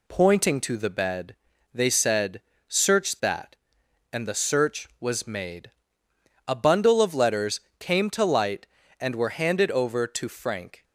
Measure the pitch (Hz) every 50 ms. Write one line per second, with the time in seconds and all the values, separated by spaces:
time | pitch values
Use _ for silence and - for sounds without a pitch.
0 | _ _ - - 180 190 202 196 - 190 143 131 - - 123 107 107 104 90 -
1 | 95 92 92 92 87 - - _ _ _ _ _ _ _ _ 117 123 127 120 -
2 | - 117 110 107 104 98 92 - _ _ _ _ _ _ - - - - 196 196
3 | 190 - - _ - 101 87 85 - _ _ _ _ _ _ _ _ _ _ _
4 | _ _ - 117 117 104 101 - - - 147 143 151 151 - - - - _ _
5 | 120 123 120 113 - 117 107 101 92 87 87 87 76 - _ _ _ _ _ _
6 | _ _ _ _ _ _ _ _ _ - 131 120 110 151 170 202 208 226 226 220
7 | 220 190 160 135 123 117 107 104 104 104 - - _ _ _ _ - - 175 185
8 | 202 208 - - 214 185 147 113 104 101 101 - - _ _ _ _ _ _ _
9 | 127 131 120 113 117 113 - - 160 165 180 180 202 - 104 131 127 120 113 123
10 | 120 117 _ - - 113 - - - 127 107 92 90 95 - _ _ _